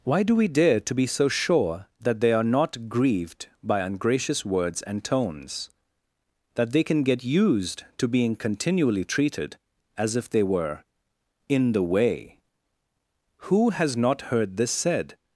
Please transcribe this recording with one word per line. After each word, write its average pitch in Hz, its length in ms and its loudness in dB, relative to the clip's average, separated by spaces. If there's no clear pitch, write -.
Why 165 200 0
do 220 120 2
we 220 120 4
dare 147 320 4
to - 160 -4
be 131 100 2
so 139 240 0
sure 98 580 0
that 117 200 -2
they 117 140 4
are 113 100 2
not 120 460 0
grieved 110 580 -2
by 104 180 0
ungracious 113 600 -2
words 90 380 -2
and 104 220 -6
tones? 87 680 -4
that 117 160 0
they 156 120 2
can 156 200 0
get 127 200 0
used 127 600 0
to 131 100 0
being 120 280 0
continually 113 720 0
treated 143 520 -4
as 110 180 -2
if 120 140 -4
they 110 140 2
were 85 400 -2
"in 131 240 2
the 104 120 2
way"? 92 560 0
Who 220 220 4
has 165 260 -2
not 120 280 0
heard 101 340 -2
this 117 140 0
said? 135 440 -4